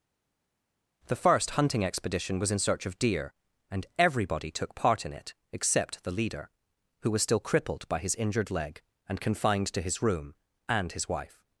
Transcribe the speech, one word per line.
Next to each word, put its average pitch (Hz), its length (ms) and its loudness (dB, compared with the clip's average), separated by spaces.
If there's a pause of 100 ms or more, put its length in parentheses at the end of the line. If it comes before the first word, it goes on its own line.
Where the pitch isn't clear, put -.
(1080)
The 120 80 0
first 160 340 4
hunting 135 340 2
expedition 92 540 -2
was 98 140 0
in 101 60 0
search - 280 0
of 92 120 -6
deer, 85 340 0 (380)
and 95 160 -4 (120)
everybody 101 520 0
took - 240 -8
part 117 300 2
in 73 80 -6
it - 220 -14 (160)
except - 540 -2
the 92 80 -4
leader, 104 380 -4 (500)
who 117 100 0
was 107 120 2
still 110 180 2
crippled - 480 -2
by 82 120 0
his 90 160 -2
injured 107 360 0
leg 78 300 -4 (260)
and 95 120 -4
confined 101 480 2
to - 140 -2
his 87 200 -4
room, 80 340 0 (340)
and 98 220 0
his - 180 -6
wife. 73 340 -6 (160)